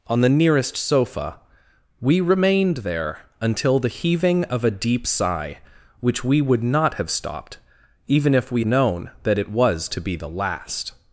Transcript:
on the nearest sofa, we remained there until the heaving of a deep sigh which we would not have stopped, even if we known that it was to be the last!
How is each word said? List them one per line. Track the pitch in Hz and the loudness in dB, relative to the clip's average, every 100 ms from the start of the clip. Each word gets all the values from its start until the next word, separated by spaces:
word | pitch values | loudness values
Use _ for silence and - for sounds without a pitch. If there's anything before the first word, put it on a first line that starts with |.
| - | -2
on | 120 | 2
the | 123 | 4
nearest | 143 165 147 123 - | 4 4 2 0 -8
sofa, | - 139 120 - 76 - _ _ _ _ _ _ | 0 0 0 -4 -8 -10 _ _ _ _ _ _
we | 123 180 | 2 2
remained | 175 185 190 196 190 139 | 4 2 4 2 2 0
there | 98 82 78 - - _ | -4 -4 -4 -8 -18 _
until | 113 107 139 135 | -2 0 2 2
the | 120 | 0
heaving | - 170 170 180 175 | -2 0 2 2 2
of | 180 123 | 0 0
a | 117 | -2
deep | 101 117 120 | 0 -2 -2
sigh | - - 92 85 76 73 - - - _ | -2 -2 -2 -2 -6 -12 -20 -20 -20 _
which | 123 - | -2 -2
we | 127 147 | 0 2
would | 139 123 | 2 2
not | 117 147 156 | 2 0 0
have | - 85 | -2 -6
stopped, | - - 76 - - _ _ _ _ - | -6 -6 -10 -12 -20 _ _ _ _ -2
even | 143 143 | 0 4
if | 131 - | 2 2
we | 123 | -2
known | 110 127 123 87 - - | 0 2 0 -2 -10 -6
that | 104 101 | -2 0
it | 98 | 0
was | 107 123 82 - | 0 2 0 -6
to | - | -6
be | 85 | -6
the | 82 80 | -6 -8
last! | 85 98 80 - - - - _ | -6 -6 -6 -10 -12 -12 -16 _